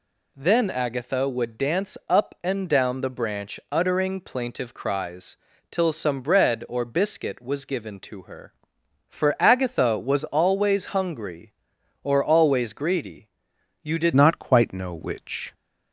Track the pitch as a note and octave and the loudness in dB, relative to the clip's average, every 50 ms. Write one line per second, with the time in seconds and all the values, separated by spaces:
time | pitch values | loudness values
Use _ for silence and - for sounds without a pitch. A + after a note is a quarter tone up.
0 | _ _ _ _ _ _ _ C#3 C#3 E3 G#3+ B3 A#3 F#3 - B2+ B2 A#2+ A#2 B2 | _ _ _ _ _ _ _ -4 2 2 4 4 2 0 0 -2 -2 -2 -2 -6
1 | A#2+ _ C3+ B2+ C3+ C#3 B2 B2 A#2+ A#2 A2 A2+ C3+ C#3+ E3 F#3 G3+ - - - | -4 _ -2 0 0 0 0 -2 -2 -2 -2 -2 -2 0 0 -2 -2 -4 -8 -10
2 | _ - F3 G3 G#3 - - _ - F3 G3 G3 F#3+ D#3 D3+ C3+ B2+ B2+ B2+ C3 | _ 2 2 2 2 0 -16 _ -4 -4 -2 -2 0 2 2 4 4 2 0 -2
3 | B2+ C3 B2+ B2 A#2+ G#2+ G#2 G2+ G2+ - - - _ _ C#3+ D#3+ F3+ F#3 F3+ F#3 | -4 -6 -4 -4 -4 -4 -4 -6 -6 -8 -12 -14 _ _ -2 0 0 0 0 0
4 | F#3+ F#3+ F#3+ F#3 _ - - B2+ A#2+ B2 A#2+ - B2+ A#2+ _ - - A2 G2 G2 | -2 -2 -4 -6 _ -6 -6 -4 -4 -4 -4 -6 -8 -8 _ -6 -4 -2 -2 -2
5 | F#2 F2 F2 F2+ - - - _ _ _ _ _ _ _ - - E3 E3 D3+ - | -4 -6 -8 -12 -14 -14 -16 _ _ _ _ _ _ _ -2 0 0 2 2 2
6 | - D#3 C#3 C3+ A#2+ C#3+ F3+ G3 E3 C3 A#2 A#2 A#2 - A#2+ B2 A#2+ A#2+ A#2 E3 | 0 0 0 0 -2 2 2 4 4 2 0 -2 -6 -6 -4 -4 -4 -2 -2 -2
7 | G3+ G#3 - - - G#2 G2 - A#2+ A#2+ C#3+ C#3 C3+ - C#3 A#2+ G#2+ A2 G2+ F#2+ | -2 0 -2 -4 -6 -6 -8 -8 -6 -6 -4 -4 -4 -4 -6 -6 -6 -8 -12 -12
8 | - - A2 F#2+ F2 - F2 E2 F2+ F#2+ _ _ _ _ _ _ _ _ _ _ | -12 -14 -14 -14 -14 -14 -16 -16 -16 -20 _ _ _ _ _ _ _ _ _ _
9 | _ _ - - D#3 D3 C#3+ - E3+ G3+ B3 A#3+ F3+ - - - C3+ A#2 A2 G2+ | _ _ -6 0 0 0 2 4 4 4 4 4 2 -2 0 2 2 2 2 0
10 | G#2+ B2 C#3 C#3 C#3+ - - D3+ E3+ F#3 G3 G3 G3+ G#3 G3 G3+ F#3+ - - G3 | 0 0 0 0 -2 -2 0 2 2 2 2 2 0 0 0 0 -2 -2 -2 -2
11 | F#3+ F3+ D#3 A#2+ G#2+ F#2+ E2+ E2+ F#2 G#2 _ _ _ _ _ _ _ _ _ _ | -2 -2 -4 -6 -8 -8 -10 -12 -16 _ _ _ _ _ _ _ _ _ _ _
12 | _ C#3 C#3 C#3 - - D#3 E3 D#3+ D3 C#3 B2+ A#2+ G#2+ - - C#3+ E3+ F#3+ E3+ | _ 0 0 2 4 4 6 6 6 6 4 2 2 -2 -4 -4 -2 -2 0 -2
13 | A2+ G2 D#2+ D2 - _ _ _ _ _ _ _ _ _ _ _ _ D3 D#3+ D#3+ | -4 -6 -14 -14 -20 _ _ _ _ _ _ _ _ _ _ _ _ -4 -2 0
14 | D#3 E3+ C#3 C#3 C#3+ D#3 - _ - - C3 A#2+ A#2 - - F#2 F#2 F2+ F2 D#2+ | 0 2 4 6 6 6 4 _ 0 4 4 4 4 2 -2 -8 -6 -6 -8 -8
15 | - F2+ - - _ - - - - - _ _ _ _ _ _ _ _ | -6 -6 -8 -8 _ -12 -10 -10 -10 -12 _ _ _ _ _ _ _ _